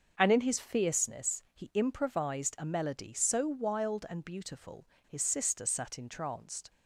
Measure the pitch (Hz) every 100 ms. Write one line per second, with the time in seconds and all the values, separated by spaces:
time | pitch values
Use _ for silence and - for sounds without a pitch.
0 | _ - 190 233 247 240 - 233 180 -
1 | - - - - _ - - 208 247 -
2 | 277 170 147 139 139 - 156 170 156 139
3 | - - - 233 302 269 220 214 220 214
4 | - 170 165 185 - - - - - _
5 | _ 147 - 285 - - - - 123 -
6 | 120 - 156 113 110 - - _